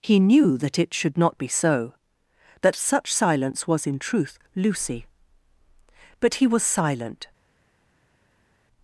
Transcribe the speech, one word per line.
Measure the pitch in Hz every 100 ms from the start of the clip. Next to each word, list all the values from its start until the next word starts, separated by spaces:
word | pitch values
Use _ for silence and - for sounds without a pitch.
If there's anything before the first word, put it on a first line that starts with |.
He | - 202
knew | 190 277 226 131
that | 143 -
it | 165
should | - 160 165
not | 170 -
be | 131
so, | - 165 135 117 _ _ _ _ _ _ _
that | 185
such | - - 277 -
silence | - 196 147 135 - -
was | 156
in | 143 139
truth | - 233 143 - _
Lucy; | 185 208 180 - 117 - _ _ _ _ _ _ _ _ _ - _
but | 240 -
he | 262
was | 226
silent. | - - 156 127 117 - - _ _ _ _ _ _ _ _ _ _ _ _ _ _ _